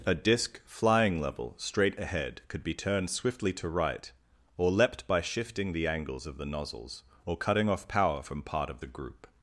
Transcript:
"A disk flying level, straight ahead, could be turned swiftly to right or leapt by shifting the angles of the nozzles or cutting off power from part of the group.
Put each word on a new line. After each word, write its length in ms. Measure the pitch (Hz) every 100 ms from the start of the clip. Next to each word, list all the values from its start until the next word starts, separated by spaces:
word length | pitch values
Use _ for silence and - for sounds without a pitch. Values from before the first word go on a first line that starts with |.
"A 120 | -
disk 460 | 85 107 117 - -
flying 560 | - - 110 113 107 82
level, 320 | 69 65 60 -
straight 420 | - - 98 101
ahead, 420 | 92 87 65 - -
could 160 | 80
be 100 | 85
turned 380 | 80 95 101 92
swiftly 420 | - 127 120 101
to 140 | 92 85
right 420 | 85 78 62 - - _ _ _ -
or 160 | 90
leapt 340 | 95 123 - -
by 140 | 87
shifting 540 | 87 - 113 - 98
the 140 | 82 80
angles 380 | 80 71 65 78
of 120 | 69
the 80 | 71
nozzles 580 | 73 71 57 58 - _ - -
or 100 | 85
cutting 320 | - 104 107
off 180 | 92 -
power 360 | 104 92 71
from 240 | - 73
part 260 | - 78 71
of 140 | 64
the 80 | 65
group. 400 | 65 64 - - _